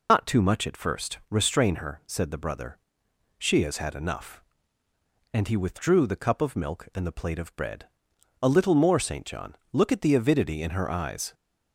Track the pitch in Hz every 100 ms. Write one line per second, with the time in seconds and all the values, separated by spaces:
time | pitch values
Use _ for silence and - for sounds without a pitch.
0 | - 220 - 123 92 107 - - 87 65
1 | - - _ 104 - - 113 78 76 73
2 | - - 82 76 80 67 62 - _ _
3 | _ _ _ _ - 175 78 - 76 71
4 | 82 78 - - _ _ _ _ _ _
5 | _ _ _ 113 101 110 90 - - 185
6 | 117 95 - - 147 98 73 85 - 95
7 | 87 - 87 80 85 - 62 53 - _
8 | _ _ _ _ 131 147 190 151 165 170
9 | - 71 - - 98 - _ 131 208 240
10 | 160 139 117 147 80 78 80 92 92 87
11 | 73 50 - _ _ _ _